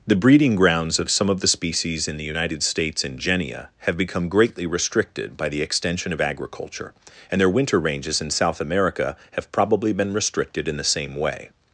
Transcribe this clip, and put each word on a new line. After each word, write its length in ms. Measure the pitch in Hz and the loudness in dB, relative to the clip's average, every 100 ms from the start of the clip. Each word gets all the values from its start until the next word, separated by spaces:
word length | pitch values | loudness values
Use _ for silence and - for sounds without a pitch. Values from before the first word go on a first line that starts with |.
| - | 2
The 80 | |
breeding 400 | 98 123 147 143 | 4 8 8 6
grounds 420 | 101 92 82 80 82 | 6 4 4 0 -2
of 140 | 82 | -2
some 180 | - 98 | 0 0
of 120 | 92 | 2
the 60 | 98 | 0
species 600 | - 85 80 85 80 80 | 0 -2 -4 -4 -4 -6
in 100 | 76 | -6
the 60 | |
United 400 | 76 80 78 76 | -6 -4 -4 -4
States 400 | - - 80 78 | -4 -2 -4 -4
and 160 | 73 65 | -6 -4
Genia 500 | 82 92 69 62 - _ | -2 -2 -2 -8 -14 _
have 140 | - | -4
become 340 | 85 92 98 87 | -2 -2 -2 2
greatly 360 | 98 117 - | 4 4 2
restricted 720 | 87 82 - 113 - - 53 73 | -4 -2 0 0 -2 -6 -10 -6
by 100 | 76 | -4
the 140 | 73 | -2
extension 500 | 78 - 90 87 95 | -2 -2 -2 -4 -4
of 80 | 78 | -2
agriculture, 760 | 76 71 65 - - - - _ - - - | -2 -4 -10 -10 -12 -10 -14 _ -20 -20 -4
and 100 | 92 | 2
their 120 | 95 | 4
winter 280 | 104 139 98 | 4 2 2
ranges 440 | 80 71 73 78 | 2 -2 -4 -4
in 80 | 78 | -2
South 320 | - 85 80 | 0 0 -2
America 560 | 76 98 92 - 67 - - | -2 0 0 0 -4 -6 -8
have 200 | - - | -8 -4
probably 400 | - 101 107 110 | 0 2 2 2
been 220 | 98 101 | 0 0
restricted 540 | 104 - - 69 76 73 | 0 -2 -2 -4 -4 -4
in 100 | 73 | -4
the 140 | 69 | -2
same 240 | 82 69 69 | -2 -4 -2
way. 340 | 78 65 - _ _ | -4 -4 -16 _ _